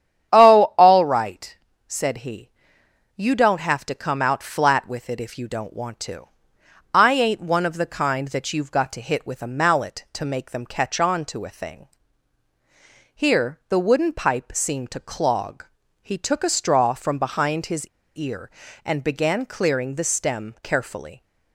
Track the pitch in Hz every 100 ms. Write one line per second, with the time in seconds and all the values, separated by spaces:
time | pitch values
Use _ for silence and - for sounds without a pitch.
0 | _ _ _ 214 226 220 - - 180 190
1 | 156 123 104 - - - _ _ _ -
2 | 147 120 131 104 120 _ _ _ _ _
3 | _ - 208 254 226 180 165 143 - 135
4 | - 139 131 139 - - 143 135 - 120
5 | - 117 113 - 117 113 107 - 120 110
6 | - 87 - _ _ _ _ _ _ 180
7 | 226 277 226 214 170 170 175 165 165 -
8 | 143 131 135 135 - 151 139 139 131 -
9 | 117 151 - 127 120 131 165 156 101 -
10 | _ - 143 131 - 123 120 - 127 -
11 | 170 180 147 117 90 - 85 80 - _
12 | _ _ _ _ _ _ _ _ _ _
13 | _ _ 294 196 120 156 _ 185 180 269
14 | 339 302 156 123 _ - - 139 123 131
15 | - - 147 113 101 101 - _ _ _
16 | _ 196 - 294 349 - - 135 120 123
17 | - 143 135 - 147 156 - 165 - _
18 | _ - 143 98 - - - - - 151
19 | 147 135 156 196 254 - 175 135 127 139
20 | 165 - 151 117 107 - - 143 - 90
21 | 73 82 _ _ _